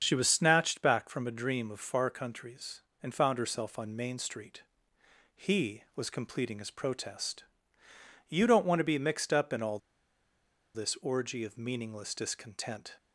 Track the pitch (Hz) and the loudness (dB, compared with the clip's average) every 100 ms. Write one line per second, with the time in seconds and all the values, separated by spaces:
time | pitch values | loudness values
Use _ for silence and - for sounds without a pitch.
0 | - 135 123 - 160 165 - - 143 113 | 2 4 4 6 8 6 4 2 4 4
1 | - 143 120 117 123 127 110 104 - 131 | 0 -8 -6 -4 -2 -2 -4 -8 -2 0
2 | 127 - 123 113 120 127 - - _ _ | 0 -2 -8 -8 -16 -14 -14 -14 _ _
3 | 127 - 139 123 113 - 107 - 110 110 | -10 2 2 2 -2 -4 -6 -8 -8 -6
4 | 123 127 - 113 104 - - _ _ _ | -6 -6 -8 -10 -14 -18 -20 _ _ _
5 | _ _ _ _ - 196 117 107 _ - | _ _ _ _ 2 2 2 -4 _ -8
6 | 117 - 117 - 120 104 104 - 139 123 | -6 -6 -6 -4 -4 -4 -10 -6 -4 -4
7 | - 98 - - - _ _ _ - - | -8 -8 -8 -8 -18 _ _ _ -20 -20
8 | - - _ 160 233 220 180 170 160 147 | -20 -20 _ 2 8 8 8 2 4 2
9 | 143 151 - 147 143 120 110 107 _ _ | 2 0 2 2 2 -2 -2 -4 _ _
10 | _ _ _ _ _ _ _ 110 104 - | _ _ _ _ _ _ _ -6 -6 -4
11 | - 127 127 127 110 117 117 123 113 107 | -2 -2 -2 -6 -6 -6 -6 -4 -6 -10
12 | 104 - 110 - 113 98 - 107 - - | -10 -6 -6 -6 -10 -10 -8 -8 -12 -20
13 | _ | _